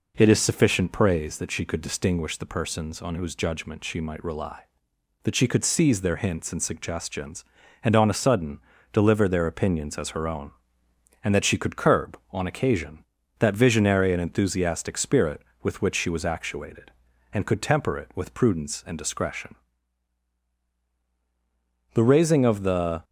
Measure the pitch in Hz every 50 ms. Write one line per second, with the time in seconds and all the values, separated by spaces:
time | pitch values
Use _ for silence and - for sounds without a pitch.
0 | _ _ _ - 113 107 107 - - - - - 117 104 - - 92 87 - -
1 | 110 101 87 80 76 78 - - 92 - - - 82 - - 80 76 73 - -
2 | - 98 87 85 80 76 - - - - - 90 80 - - 90 78 78 80 -
3 | 92 90 82 87 90 82 - - - 85 80 76 - 80 78 - - - - 87
4 | 80 78 78 - - 85 78 76 76 73 - - - _ _ _ _ _ _ _
5 | _ _ _ _ _ - - - 135 117 - 113 - - - - 170 147 117 92
6 | 95 90 82 - - 98 85 82 - - - 85 - - 82 78 - - 85 85
7 | - - - - 73 73 - - - _ _ _ - - _ _ - 117 104 110
8 | 110 107 98 - - 139 123 98 82 73 71 - _ _ _ _ _ _ - 110
9 | 104 107 110 104 104 95 90 87 85 80 - - - 98 87 78 73 76 - -
10 | 73 - - 80 80 80 80 76 73 71 _ _ _ _ _ _ _ _ _ _
11 | _ _ _ _ - 107 101 101 - - - - - - - - - 160 127 85
12 | - - - - _ _ - 95 92 87 - - - 135 117 87 78 78 78 80
13 | _ _ _ _ _ _ _ _ 120 107 98 101 127 127 110 113 101 101 98 95
14 | 95 95 90 87 85 82 - - 101 92 85 92 87 85 82 - - - 82 -
15 | - - - 131 92 76 73 - _ _ _ _ - 101 - - 107 95 - -
16 | - 90 82 80 82 85 80 78 - - - 73 76 78 80 - - - _ _
17 | _ _ _ _ _ _ - 107 92 - 110 104 - - 147 151 - - 73 71
18 | 76 _ - 95 87 - _ - 127 117 92 80 73 73 - - - - 87 76
19 | - - - - 90 78 - - - - - _ _ _ _ _ _ _ _ _
20 | _ _ _ _ _ _ _ _ _ _ _ _ _ _ _ _ _ _ _ _
21 | _ _ _ _ _ _ _ _ _ _ _ _ _ _ _ _ _ _ _ 120
22 | 113 120 139 156 170 156 165 143 127 120 107 101 98 95 92 90 87 85 82 80
23 | - _